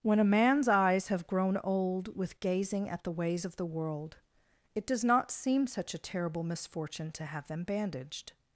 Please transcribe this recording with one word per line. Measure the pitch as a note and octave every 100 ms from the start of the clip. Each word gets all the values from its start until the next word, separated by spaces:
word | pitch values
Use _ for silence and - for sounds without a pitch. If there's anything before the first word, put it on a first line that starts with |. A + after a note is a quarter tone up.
When | A3 G#3+
a |
man's | G#3 G#3 A#3+ C#4 A#3+
eyes | G3+ F#3+ F#3+ -
have | F#3 -
grown | F#3 F#3+ G3
old | - F#3+ F#3 F#3 F#3 -
with | F3+ -
gazing | F#3+ F#3 F#3+ G3 G3+
at | F3
the | F3+
ways | E3 E3+ F3
of | F3 -
the | F3
world, | D#3+ D#3+ D3+ D#3 - _ _ _ _ _
it | G#3+ G#3
does | B3+
not | A#3+ A#3+ -
seem | - C4 C4+ C4+
such | - -
a | E3
terrible | - F3+ E3+ E3
misfortune | E3 E3+ - E3 D3+ - D#3+
to | -
have | D#3 D3+ -
them | D#3+
bandaged. | F3 G3+ G#3 D3 C3+ - - _ _